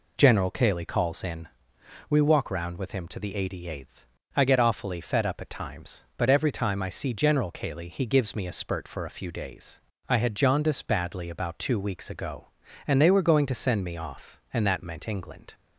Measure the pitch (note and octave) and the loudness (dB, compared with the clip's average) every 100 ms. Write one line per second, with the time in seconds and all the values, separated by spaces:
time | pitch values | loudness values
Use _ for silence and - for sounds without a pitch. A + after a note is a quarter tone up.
0 | _ - C3+ G#2+ F#2 - A#2 F2 E2+ A2 | _ 6 6 6 2 2 2 2 -2 0
1 | E2+ E2+ F2+ E2 E2 _ _ _ - - | 0 -2 -6 -6 -12 _ _ _ -20 -20
2 | - D3+ D3 D3+ - F#2 F2 F2 F#2+ G2 | 0 2 4 4 2 -2 -2 -4 -4 -4
3 | E2+ F#2 G2+ G2+ F#2+ F2+ F2 C#2+ - - | -6 -6 -4 -2 -2 -4 -6 -8 -10 -20
4 | _ _ _ - C3 B2+ A#2 - G2+ F2 | _ _ _ 0 4 4 4 2 -4 -6
5 | - A#2+ G2+ - - - D2+ C#2+ - - | -2 0 0 -4 -10 -8 -8 -10 -12 -14
6 | _ - B2 C#3 D3+ - A2+ G2 F#2+ - | _ -2 4 4 2 0 0 0 0 0
7 | C#3 A2 D3+ D3 F#2 - F2 D#2 E2+ - | 0 2 2 2 0 -4 -6 -6 -8 -4
8 | A#2+ C3+ A2 G#2+ F2+ - - E2+ - - | 2 2 2 -2 0 -2 0 -4 -4 -6
9 | E2 - F2+ E2+ C#2+ G#1+ - - _ _ | -6 -6 -8 -6 -8 -8 -10 -10 _ _
10 | - A#2+ A#2 G#2 C3 C#3+ D3+ C#3+ - G2+ | -2 0 2 2 2 2 0 -2 0 0
11 | F2 F#2 E2+ E2 F2 - - A2 G2+ F#2 | 0 -6 -8 -4 -6 -4 -2 0 -2 -4
12 | - F#2+ E2+ D2 - _ - - - C3+ | -6 -6 -6 -8 -14 _ -20 -12 0 4
13 | D#3+ G3 E3 D3+ C#3+ B2+ C3+ A2 F2+ E2+ | 6 6 4 4 4 2 2 0 -2 -4
14 | D#2+ C2 - - _ A#2+ G#2 F#2 E2+ D#2+ | -6 -8 -16 -20 _ 0 2 0 -4 -8
15 | - G2+ - - - - _ | -6 -6 -6 -14 -18 -20 _